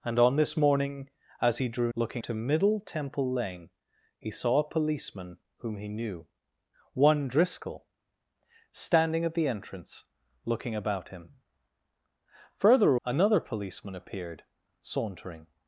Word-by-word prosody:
And 120 0 -3
on 120 +2 +6
this 155 +1 +2
morning, 140 -2 +2 0.3
as 120 -1 +3
he 130 - 0
drew 120 0 -1
looking 115 0 -3
to 115 0 -5
Middle 155 - +2
Temple 140 -8 -4
Lane, 95 -9 -4 0.5
he 110 - -7
saw 120 +6 +2
a 150 - -4
policeman 135 - -2 0.2
whom 110 -3 -6
he 105 +1 -8
knew, 105 -6 -6 0.7
one 145 0 +5
Driscoll, 165 +8 0 0.9
standing 165 0 +3
at 165 -1 -2
the 165 -3 +1
entrance, 95 - -6 0.4
looking 115 0 -3
about 105 -3 -3
him. 85 -3 -15 1.2
Further 210 - +6
another 180 - +3
policeman 100 -3 -6
appeared, 90 -2 -9 0.4
sauntering. 90 -6 -5
120 Hz, 125 wpm, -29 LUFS, 105-150 Hz, 1.2 s, on